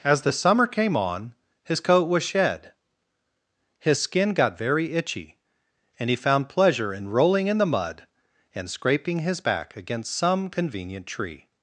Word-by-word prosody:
As 145 0 +3
the 140 - +3
summer 180 - +5
came 215 - 0
on, 95 +6 -4 0.3
his 165 -1 -1
coat 180 -2 +4
was 175 -1 +1
shed. 190 -2 -1 1.0
His 145 -2 +2
skin 195 +6 +1
got 185 - +2
very 150 +7 -1
itchy, 95 - -5 0.6
and 120 - -3
he 125 - +3
found 135 +2 +1
pleasure 140 - +2
in 100 +1 -10
rolling 185 - +3
in 210 +1 +1
the 205 - +5
mud - - -3 0.5
and 90 -1 -8
scraping 145 - -1
his 175 +2 -2
back 175 - -3
against 115 +3 -6
some 185 +2 +1
convenient 95 - -6
tree. - - -9
150 Hz, 160 wpm, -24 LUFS, 120-180 Hz, 1.0 s, summer